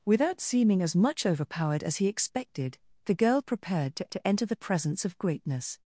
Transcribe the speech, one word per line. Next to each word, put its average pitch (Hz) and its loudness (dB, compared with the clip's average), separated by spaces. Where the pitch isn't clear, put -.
Without 254 2
seeming 214 4
as 165 0
much 226 2
overpowered 151 -2
as - -4
he 196 0
expected, 196 -6
the 208 0
girl 226 4
prepared 170 -2
to - -8
to - -4
enter 202 2
the 214 -2
presence - -2
of 180 -4
greatness. 143 -4